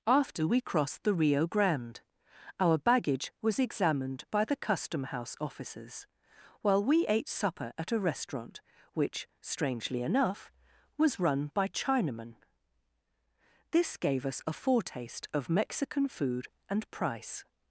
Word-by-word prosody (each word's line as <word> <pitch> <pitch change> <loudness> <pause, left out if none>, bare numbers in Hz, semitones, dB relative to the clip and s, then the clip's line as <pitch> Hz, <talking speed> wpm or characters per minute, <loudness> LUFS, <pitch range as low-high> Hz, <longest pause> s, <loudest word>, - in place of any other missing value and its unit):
After 250 - +4
we 250 +7 +4
crossed 150 - -1
the 210 - +4
Rio 155 -3 +4
Grande 165 - +1 0.6
our 165 -4 +5
baggage 150 - +3
was 220 +2 +1
examined 150 - +1
by 210 0 +3
the 285 - 0
custom 185 - -2
house 125 -3 -6
officers - - -8 0.5
while 200 -1 +4
we 310 +8 +5
ate 220 +8 +1
supper 185 - -2
at 165 +5 -5
a 230 - +3
restaurant 140 - -3 0.3
which, - - -1
strangely 125 -2 -2
enough, 205 - +1 0.5
was 305 -7 +3
run 145 -4 +1
by 195 -1 +2
Chinamen. 145 - -1 1.4
This 335 +1 +3
gave 135 -1 0
us 135 - -3
a 160 - -1
foretaste 220 - -1
of 150 +2 -1
Mexican 275 - +1
food 125 - -3 0.2
and 210 +2 -2
price. - - -4
170 Hz, 130 wpm, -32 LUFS, 135-225 Hz, 1.4 s, our